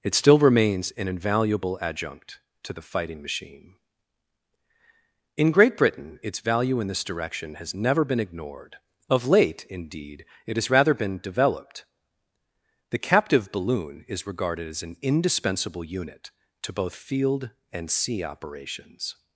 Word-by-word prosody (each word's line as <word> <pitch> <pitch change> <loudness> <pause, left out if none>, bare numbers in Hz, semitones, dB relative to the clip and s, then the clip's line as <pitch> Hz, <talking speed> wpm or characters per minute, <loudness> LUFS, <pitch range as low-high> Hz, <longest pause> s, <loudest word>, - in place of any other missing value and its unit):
It - - -1
still 145 +1 +9
remains 110 -10 +5
an 95 -5 -6
invaluable 100 0 -1
adjunct - - -8 0.2
to - - -8
the - - -13
fighting 80 -3 -6
machine. - - -8 1.6
In 155 +2 +4
Great 210 +6 +7
Britain - - 0
its - - -5
value 120 +3 0
in 110 - -3
this 95 - -2
direction 80 -2 -7
has 85 +3 -8
never 130 +10 +2
been 135 -4 -2
ignored: 85 -8 -9 0.3
of 130 -1 +2
late, 195 +8 +4
indeed, 75 -5 -12 0.2
it 110 0 -5
has 115 +3 -1
rather 140 +3 +6
been 95 -6 -4
developed. 95 -1 -1 1.0
The - - -2
captive 95 - +3
balloon 90 - -3
is - - -6
regarded 85 -4 -5
as 80 +1 -6
an 85 0 -13
indispensable 135 - 0
unit 90 +1 -11 0.3
to - - -6
both 90 - -4
field 135 -2 -2 0.2
and 85 -2 -7
sea - - 0
operations. 70 - -9
100 Hz, 140 wpm, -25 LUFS, 85-130 Hz, 1.6 s, still